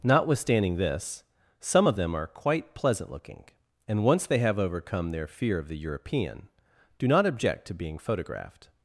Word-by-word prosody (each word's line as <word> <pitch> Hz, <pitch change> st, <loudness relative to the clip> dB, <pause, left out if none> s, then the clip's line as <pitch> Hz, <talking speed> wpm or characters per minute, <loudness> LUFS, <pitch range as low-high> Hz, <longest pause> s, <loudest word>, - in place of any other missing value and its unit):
Notwithstanding 125 Hz, -, +4 dB
this 95 Hz, -, -3 dB, 0.4 s
some -, -, +5 dB
of -, -, +4 dB
them 85 Hz, -4 st, -2 dB
are 80 Hz, 0 st, -4 dB
quite -, -, -2 dB
pleasant -, -, 0 dB
looking, -, -, -15 dB, 0.4 s
and 105 Hz, -1 st, 0 dB
once 150 Hz, +9 st, +5 dB
they 125 Hz, -, +2 dB
have 110 Hz, -3 st, +2 dB
overcome 90 Hz, -2 st, -3 dB
their 80 Hz, -1 st, -5 dB
fear 105 Hz, +1 st, -2 dB
of 80 Hz, -1 st, -8 dB
the 80 Hz, -, -7 dB
European, 75 Hz, -2 st, -5 dB, 0.5 s
do 125 Hz, -, 0 dB
not 195 Hz, +9 st, +6 dB
object 130 Hz, -, 0 dB
to 100 Hz, -, -8 dB
being 80 Hz, -2 st, -8 dB
photographed. -, -, -6 dB
95 Hz, 170 wpm, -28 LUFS, 85-120 Hz, 0.5 s, not